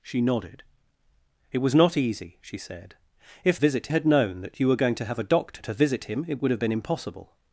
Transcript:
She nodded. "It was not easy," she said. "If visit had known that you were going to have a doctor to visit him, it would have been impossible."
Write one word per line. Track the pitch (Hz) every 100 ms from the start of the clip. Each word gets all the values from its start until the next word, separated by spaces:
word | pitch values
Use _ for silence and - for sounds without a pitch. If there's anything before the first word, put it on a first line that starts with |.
She | - 123
nodded. | 120 120 87 - _ _ _ _ _ _ _ _ _
"It | 127
was | 131
not | 143 175
easy," | 156 123 104 87 _
she | - 95
said. | - 87 92 - _ _ - -
"If | 185
visit | 170 147 127 -
had | 156
known | 156 147 107 92
that | 95 -
you | 131
were | 127
going | 127 117
to |
have | 110 117
a |
doctor | 107 165 - -
to | -
visit | 101 147 123
him, | - 110 170
it | 135
would | 135
have | 117
been | 113
impossible." | 110 - - - 90 90 _ _